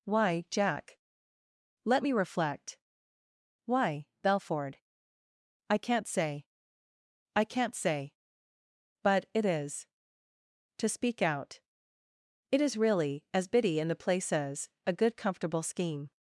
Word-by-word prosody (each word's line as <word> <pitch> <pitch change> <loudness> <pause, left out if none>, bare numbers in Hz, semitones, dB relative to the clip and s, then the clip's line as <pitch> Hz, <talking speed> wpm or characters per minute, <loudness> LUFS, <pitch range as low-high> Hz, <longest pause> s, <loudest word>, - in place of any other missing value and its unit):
Why, 200 -5 +2
Jack 205 - 0 0.9
Let 255 +5 +4
me 285 - +1
reflect 190 - -1 0.9
Why, 230 - +1 0.2
Belford 165 -8 0 0.9
I 210 - +5
can't 230 0 0
say 145 -2 -1 0.9
I 210 - +5
can't 245 0 -1
say 145 -2 -1 0.9
but 195 -3 +4
it 220 -1 +2
is. 145 -6 -1 0.9
To 220 - +1
speak 240 +2 -1
out - - 0 0.9
It 270 +2 +5
is 280 -6 +2
really, 170 -10 +2
as 185 -1 +1
Biddy 205 -9 +3
in 155 - -1
the 165 - 0
play 185 +1 +1
says, 145 -6 -2 0.2
a 190 - +3
good 225 +5 +2
comfortable 175 -5 -2
scheme. 155 -4 -4
190 Hz, 120 wpm, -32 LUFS, 155-220 Hz, 0.9 s, I